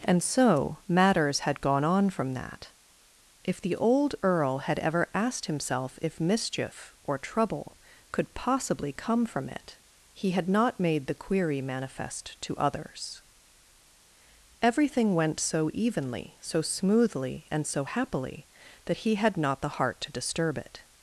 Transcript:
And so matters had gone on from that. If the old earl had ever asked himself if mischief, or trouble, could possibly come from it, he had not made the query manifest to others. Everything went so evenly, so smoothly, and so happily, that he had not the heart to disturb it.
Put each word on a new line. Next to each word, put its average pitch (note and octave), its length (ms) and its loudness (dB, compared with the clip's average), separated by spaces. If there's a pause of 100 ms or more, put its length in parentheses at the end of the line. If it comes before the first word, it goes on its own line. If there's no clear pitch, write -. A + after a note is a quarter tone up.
And F3+ 200 4
so E3+ 540 4 (100)
matters F3+ 520 4
had - 220 -2
gone C#3 220 4
on F#3+ 260 4
from C3 240 -4
that. - 380 -12 (720)
If - 180 -4
the E3+ 140 -2
old C4+ 480 2
earl D3+ 360 2
had D#3 200 -2
ever D#3+ 380 0
asked A3+ 320 -2
himself C3 560 -4
if D#3+ 180 -4
mischief, - 840 -2
or C#3 140 -2
trouble, - 580 -4 (340)
could - 240 -4
possibly F3 580 -2
come A#3 340 0
from C3+ 220 -6
it, - 300 -14 (340)
he F#3+ 200 -2
had F3 160 0
not G#3+ 320 2
made D#3 260 0
the D3+ 80 -4
query E3 460 -2
manifest - 800 -8
to - 140 -6
others. - 680 -6 (1400)
Everything A#3 520 4
went D#3 240 2
so D#3 360 0
evenly, D3 680 -4
so D#3+ 220 -2
smoothly, D#3 880 2
and D3+ 160 0
so C#3 180 -2
happily, C#3 640 -4 (400)
that F3 120 -2
he A3 180 2
had G3+ 200 2
not C#3+ 260 0
the D3 180 -6
heart B2+ 220 0
to - 100 -10
disturb D#3 460 -4
it. - 260 -14 (180)